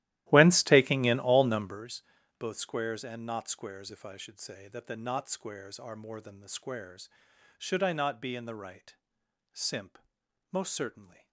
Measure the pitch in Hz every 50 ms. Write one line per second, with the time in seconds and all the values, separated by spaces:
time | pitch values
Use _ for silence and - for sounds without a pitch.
0 | _ _ _ _ _ - - 143 156 175 175 - - - 151 139 131 - 143 135
1 | 127 120 120 131 - 127 123 135 135 120 110 107 104 92 98 104 113 120 - -
2 | _ _ _ _ _ _ _ _ 123 113 104 - - - - 120 113 113 113 107
3 | - 120 113 117 113 117 117 113 - - - - - 104 98 98 98 98 101 -
4 | - 104 95 95 - - 101 - - - 98 98 98 101 110 120 - - 117 110
5 | 113 123 127 131 - - - - - 110 104 101 98 98 101 - 127 120 110 107
6 | 107 110 110 110 107 110 101 98 101 98 - - _ 139 127 117 98 90 90 95
7 | - - _ _ _ _ _ _ _ _ _ _ - - 190 180 196 185 165 151
8 | 143 143 127 110 123 127 123 123 117 117 113 107 98 92 92 95 _ - - _
9 | _ _ _ _ _ _ _ _ _ _ _ - - - - 117 98 90 _ -
10 | _ _ _ _ _ _ _ _ _ _ - 185 190 - - - 143 110 - 107
11 | 101 90 85 - _ _